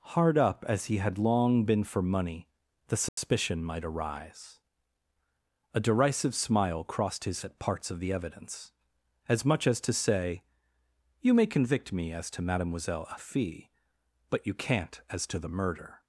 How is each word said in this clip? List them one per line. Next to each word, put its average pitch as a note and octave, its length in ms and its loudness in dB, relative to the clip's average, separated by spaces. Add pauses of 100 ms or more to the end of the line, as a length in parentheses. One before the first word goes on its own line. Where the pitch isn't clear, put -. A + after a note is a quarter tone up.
Hard E3 360 4
up A#2+ 300 4
as G#2+ 180 0
he G#2+ 120 0
had F#2+ 200 0
long A#2+ 460 4
been G#2+ 200 2
for G2+ 180 -2
money, F2+ 480 -2 (380)
the A2+ 100 0
suspicion - 640 -2
might E2 220 -6
arise. D#2+ 720 -8 (1120)
A A#2 60 2
derisive A#2+ 560 2
smile F#2 480 2
crossed - 400 -4
his F#2 200 -4
at - 160 -14
parts - 320 -4
of F2 80 -8
the F#2 140 -2
evidence, - 580 -10 (560)
as A#2+ 160 2
much D3+ 240 2
as A#2+ 140 2
to B2 100 0
say, F2+ 520 0 (760)
"You B3 140 4
may A#3 120 6
convict C3+ 460 0
me E2+ 220 -2
as E2 160 -8
to - 120 -8
Mademoiselle F2 680 -2
Afy, - 580 -6 (600)
but - 160 -4
you G2 80 -2
can't - 560 -2
as - 180 -6
to F2+ 120 -4
the E2 100 -8
murder." F2+ 480 -4 (100)